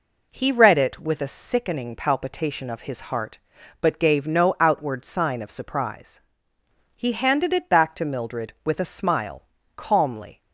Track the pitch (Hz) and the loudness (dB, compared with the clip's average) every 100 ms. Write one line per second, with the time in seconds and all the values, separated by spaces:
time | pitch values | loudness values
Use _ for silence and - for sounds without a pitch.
0 | _ _ _ - 262 240 220 156 131 - | _ _ _ -4 -2 8 8 8 2 -2
1 | 156 151 139 - - 247 214 156 120 117 | -4 -2 -2 -4 -2 -2 -2 -6 -6 -6
2 | - 131 131 - 156 - 127 117 - 127 | -2 -2 -2 -4 -6 -4 -8 -8 -8 -10
3 | - 123 110 - _ _ - _ 156 - | -6 -6 -6 -12 _ _ -20 _ 0 2
4 | 160 147 143 165 175 - 165 151 147 131 | 2 2 0 2 2 4 2 2 -4 -6
5 | - - 160 123 104 - - 147 117 107 | -6 -2 -2 -2 -6 -8 -6 -6 -6 -8
6 | - - _ _ _ _ _ _ _ _ | -14 -16 _ _ _ _ _ _ _ _
7 | 240 208 262 285 339 359 - 170 160 - | -4 0 0 0 0 -2 2 4 4 -2
8 | 156 131 117 120 113 _ - 156 180 - | -4 -4 -6 -8 -10 _ -6 -2 -2 -2
9 | 190 147 104 67 _ _ _ - - 202 | 0 0 -4 -12 _ _ _ -18 0 2
10 | 143 110 104 - _ | 2 -4 -14 -18 _